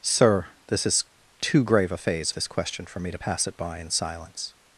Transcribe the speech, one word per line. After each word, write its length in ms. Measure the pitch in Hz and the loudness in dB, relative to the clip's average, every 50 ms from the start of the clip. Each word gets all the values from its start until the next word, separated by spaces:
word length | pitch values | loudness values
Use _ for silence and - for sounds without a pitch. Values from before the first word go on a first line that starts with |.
| - | -2
Sir, 440 | - - - 131 113 101 95 82 - - _ _ | -2 4 6 6 6 6 4 0 -6 -16 _ _
this 220 | - 107 98 - | -4 -2 -2 0
is 160 | 104 - - - _ _ _ _ _ _ _ | 0 0 0 -2 _ _ _ _ _ _ _
too 220 | - - - 151 123 | -4 4 4 4 6
grave 280 | 110 113 104 92 90 | 6 4 4 4 2
a 60 | 117 | -2
phase 360 | - - 110 87 82 78 - | -2 -2 -2 -2 0 -2 -4
this 140 | - 82 - | -4 -4 -8
question 400 | - - - 87 - - - 90 | -4 -4 -4 -4 -4 -8 -10 -12
for 140 | - - 95 | -12 -10 -8
me 100 | 90 90 | -8 -8
to 80 | 87 | -8
pass 300 | - - 107 92 - - | -6 -4 -4 -2 -2 -4
it 100 | 98 - | -6 -4
by 220 | - 82 85 82 82 | -8 -8 -8 -8 -10
in 100 | 82 82 | -8 -4
silence. 640 | - - - 82 82 82 82 85 - - - - - _ _ _ _ | -4 -4 -4 -4 -6 -10 -12 -14 -12 -12 -12 -12 -12 _ _ _ _